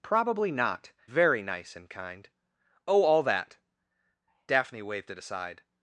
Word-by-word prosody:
'Probably 220 -2 +1
not. 120 -5 -2
Very 150 -1 +4
nice 90 -4 -8
and 85 +1 -19
kind.' 95 0 -13 0.6
'Oh 195 +1 +5
all 155 0 +5
that.' - - -1 0.9
Daphne 130 -4 +1
waved 100 -1 -8
it - - -11
aside. - - -10
125 Hz, 135 wpm, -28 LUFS, -, 0.9 s, Oh